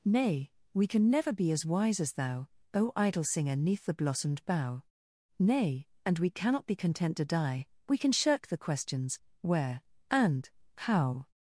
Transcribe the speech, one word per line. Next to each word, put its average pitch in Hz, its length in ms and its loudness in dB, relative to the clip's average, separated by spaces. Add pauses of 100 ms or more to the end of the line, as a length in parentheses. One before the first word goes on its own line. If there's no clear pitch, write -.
Nay, 202 460 0 (220)
we 196 140 2
can 214 220 4
never 294 220 2
be 185 200 0
as 160 140 -2
wise 196 340 0
as 151 140 -2
thou, 127 340 -4 (260)
O 214 220 2
idle 196 280 0
singer 143 320 0
'neath 170 300 0
the 170 80 -2
blossomed 147 520 -2
bough. 131 380 -4 (540)
Nay, 185 500 0 (180)
and 180 120 2
we 180 120 0
cannot 247 360 -2
be 202 100 -2
content 165 400 -2
to 156 80 -2
die. 147 420 -2 (220)
We 269 100 0
can 269 140 2
shirk 285 360 0
the 165 100 -4
questions 131 640 -4 (220)
'Where?' 139 420 -2 (280)
and 185 400 2 (260)
'How?' 135 500 0 (200)